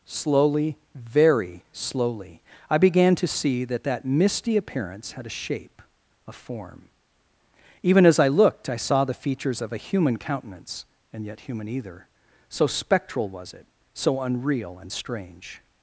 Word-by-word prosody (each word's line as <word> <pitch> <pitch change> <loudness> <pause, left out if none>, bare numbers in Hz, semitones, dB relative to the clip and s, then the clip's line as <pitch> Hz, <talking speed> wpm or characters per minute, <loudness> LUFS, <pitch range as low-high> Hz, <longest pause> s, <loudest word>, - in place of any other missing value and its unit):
Slowly, 150 +1 +1 0.2
very 120 - +2
slowly, 120 -7 -5 0.3
I 155 - +4
began 180 +1 +6
to 175 +1 -2
see 130 -5 -1
that 120 -1 -5
that 135 0 -4
misty 195 - +2
appearance 110 - -6
had - - -12
a - - -11
shape, - - -8 0.5
a - - -13
form. - - -14 0.9
Even 185 0 +7
as 165 -3 +7
I - - +6
looked 155 +3 +3
I 125 - -3
saw 135 +3 +1
the 130 - -4
features 135 -3 -4
of 115 0 -6
a - - -4
human 145 - 0
countenance 105 - -8 0.3
and 110 -1 -9
yet 105 +1 -12
human 115 -7 -9
either, 105 -7 -9 0.4
so - - +1
spectral 100 - -1
was 90 -1 -13
it, - - -21 0.3
so 135 - -1
unreal 125 -7 -3
and 95 0 -16
strange. 95 -5 -9
130 Hz, 150 wpm, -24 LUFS, 110-150 Hz, 0.9 s, Even